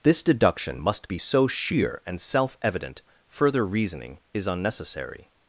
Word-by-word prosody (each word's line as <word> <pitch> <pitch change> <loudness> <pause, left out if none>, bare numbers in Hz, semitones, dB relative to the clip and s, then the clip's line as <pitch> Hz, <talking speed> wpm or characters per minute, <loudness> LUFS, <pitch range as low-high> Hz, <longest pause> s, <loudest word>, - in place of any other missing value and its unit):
This 160 +2 +7
deduction 165 -8 +2
must - - -1
be 95 -2 -5
so 130 +10 +3
sheer - - -1
and 85 0 -7
self 130 +8 +1
evident - - -3 0.3
further 140 -5 +2
reasoning 85 - -4
is 105 -2 -4
unnecessary. 90 +3 -4
110 Hz, 140 wpm, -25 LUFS, 90-135 Hz, 0.3 s, This